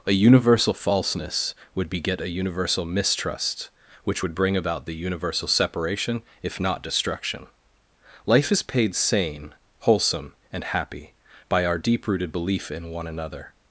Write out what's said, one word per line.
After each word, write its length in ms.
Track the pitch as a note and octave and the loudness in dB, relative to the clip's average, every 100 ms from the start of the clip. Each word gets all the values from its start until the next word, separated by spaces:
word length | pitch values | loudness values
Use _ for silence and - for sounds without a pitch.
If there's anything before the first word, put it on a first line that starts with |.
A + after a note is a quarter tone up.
| - | 2
A 60 | |
universal 600 | G2+ G#2+ B2+ A#2 A#2 - | 6 10 10 8 6 4
falseness 800 | F#2+ - G2 - D#2+ D#2 - - - - | 0 0 2 0 -6 -6 -6 -6 -10 -8
would 140 | - E2+ | -6 -4
beget 320 | F2 E2+ F#2 | -2 -2 -4
a 80 | F2+ | -4
universal 560 | F2 F#2+ F2 F2+ - | -4 -4 -2 -2 -2
mistrust 840 | E2+ F#2 - - - - - - - _ _ - | -2 -2 0 -2 -4 -4 -6 -6 -12 _ _ -8
which 220 | - G2 | -4 -2
would 120 | F2+ | -4
bring 220 | D#2+ F#2+ F#2+ | 0 0 0
about 280 | E2+ D#2+ | -2 -6
the 100 | D2+ | -6
universal 540 | E2 F2+ E2+ E2+ - D#2+ | -6 -6 -4 -4 -4 -2
separation, 720 | - - - E2 G2+ - A#2 - _ | 0 0 -2 -4 -2 -4 -4 -8 _
if 200 | F2 - | -8 -2
not 220 | F#2+ F2 | -2 -2
destruction. 640 | - - - D#2+ - - - _ _ _ _ _ - - - | -4 -4 -4 -6 -8 -10 -14 _ _ _ _ _ -20 -10 4
Life 240 | B2 C#3+ | 4 4
is 120 | G3+ | -2
paid 320 | - C3 A2 | 0 0 0
sane, 600 | - - G#2+ E2+ D2 D#2 - _ _ | 0 0 0 0 -6 -14 -18 _ _
wholesome, 560 | - G#2 - D#2 C#2+ _ _ | 2 4 2 -4 -8 _ _
and 100 | F2+ | -10
happy, 520 | - F#2 D#2 C#2+ - _ _ - _ | -4 -4 -4 -12 -16 _ _ -20 _
by 160 | F#2 | 2
our 140 | F2 E2+ | 2 0
deep 300 | A2 A#2 - | 2 2 2
rooted 240 | F#2+ F2 | 0 -2
belief 400 | F2 F2 F#2+ - | -2 -2 -2 -4
in 180 | D#2+ E2 | -10 -8
one 180 | E2+ E2 | -8 -6
another. 460 | D#2+ D#2 D2 - _ _ | -6 -8 -10 -14 _ _